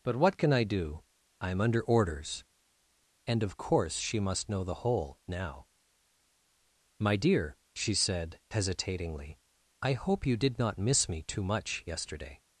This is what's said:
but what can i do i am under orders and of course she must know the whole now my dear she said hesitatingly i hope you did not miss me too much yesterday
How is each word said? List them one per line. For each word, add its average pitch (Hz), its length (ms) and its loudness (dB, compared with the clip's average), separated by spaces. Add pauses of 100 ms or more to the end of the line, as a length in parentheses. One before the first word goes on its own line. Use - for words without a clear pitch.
but 120 120 0
what 170 220 4
can 156 140 4
i 123 120 6
do 90 400 -2 (360)
i 92 120 -2
am 92 100 2
under 117 220 4
orders 90 600 2 (840)
and 117 160 2
of 101 140 -4
course 107 400 0
she - 220 -2
must 95 300 -2
know 98 140 -2
the 87 200 -4
whole 95 440 -2
now 85 400 -8 (1300)
my 104 160 4
dear 104 420 2 (180)
she - 180 -2
said 85 460 -2 (120)
hesitatingly 87 880 -4 (420)
i 131 120 0
hope 190 320 -2
you 127 120 2
did 127 220 0
not 113 180 0
miss 113 320 2
me 80 140 -6
too - 200 -6
much 98 440 -4
yesterday 76 540 -10 (180)